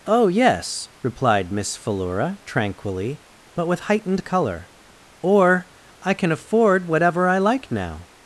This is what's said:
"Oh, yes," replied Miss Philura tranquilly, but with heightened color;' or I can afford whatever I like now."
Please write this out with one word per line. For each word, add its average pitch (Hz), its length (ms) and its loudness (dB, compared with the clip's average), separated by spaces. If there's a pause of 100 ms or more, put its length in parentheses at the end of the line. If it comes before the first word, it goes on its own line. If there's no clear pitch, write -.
"Oh, 226 200 4
yes," 180 600 0 (140)
replied 107 480 0
Miss 104 240 -4
Philura 101 720 -4
tranquilly, 104 760 -6 (320)
but 170 140 -4
with 175 140 -2
heightened 196 440 -2
color;' 107 440 -4 (520)
or 180 480 4 (320)
I 190 120 -2
can 185 180 0
afford 190 560 2
whatever 170 400 2
I 185 100 2
like 220 320 0
now." 87 380 -6 (180)